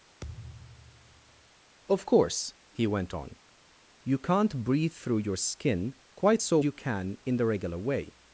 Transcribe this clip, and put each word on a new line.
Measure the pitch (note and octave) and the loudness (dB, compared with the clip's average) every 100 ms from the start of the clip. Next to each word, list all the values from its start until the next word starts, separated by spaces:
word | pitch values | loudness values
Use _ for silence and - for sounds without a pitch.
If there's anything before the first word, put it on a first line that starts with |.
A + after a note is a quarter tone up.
| _ _ - - - - - - - - - - - - _ _ _ _ - | _ _ -12 -10 -14 -18 -20 -20 -20 -20 -20 -20 -20 -20 _ _ _ _ -2
"Of | G3 - | 0 6
course," | A3 D#2+ - - - _ | 6 6 0 -8 -14 _
he | - A2 | -2 0
went | G2+ F2+ | 0 -2
on, | E2+ C#2 - _ _ _ _ _ _ | -6 -10 -16 _ _ _ _ _ _
"you | B2 C3+ | -2 -2
can't | - F#3+ G#3+ C3+ | 2 2 2 0
breathe | A2+ C#3 D#3+ | 0 2 0
through | - C3+ A2 | -4 -2 0
your | G#2 F#2 | 0 -2
skin | - - D3 F#2 G#2+ - _ - | -4 -2 0 0 -2 -8 _ 0
quite | G3 A3 | 2 2
so | - D#3+ | 4 2
you | C#3+ | 2
can | - C#3 G2+ F#2 G2+ | -2 -4 -4 -4 -6
in | - B2 | -2 0
the | A#2 | 2
regular | G#2+ F2+ E2+ | 0 -2 -4
way. | A2 B2+ D#2+ - - | -2 -2 -4 -16 -20